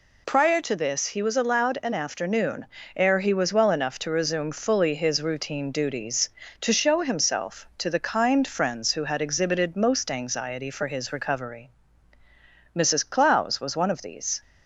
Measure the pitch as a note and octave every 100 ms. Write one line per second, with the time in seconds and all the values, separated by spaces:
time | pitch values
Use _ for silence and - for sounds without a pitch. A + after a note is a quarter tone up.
0 | _ _ - C4+ D#4 E4 - F#3 D3 C#3+
1 | - G#3 G#3+ A#3+ A#3+ A#3+ B3 B3+ A#3 F#3+
2 | D3 - F3 A3 E3 A#2 - - - -
3 | F#3+ F#3+ G3+ F#3+ F3+ G#3 A3 D#3 C3 -
4 | E3 D#3+ D#3 D#3+ D3+ - - G#3+ E3 D3
5 | E3 D3 D#3 D#3 - D3 C#3 C#3+ D3 C3
6 | A2 A#2+ - - - - - A3 D4+ D#4+
7 | D4+ F3 - G#2 G#2 - - - F3 E3+
8 | - A3 A#3+ C#4 C4 - C#3 A#2 A2 D#3+
9 | D3 D3 D3+ C#3 F3+ F3 F3 F3+ A3+ C4
10 | - B2+ B2 B2+ B2+ B2+ C3+ - C#3+ C3+
11 | B2 C#3+ - C3+ B2 A#2 B2+ _ _ _
12 | _ _ - _ - - _ E3+ E3 D3+
13 | - - D4 F3+ E2 - C#3 D#3+ F#3+ E3+
14 | - E2+ - - _ _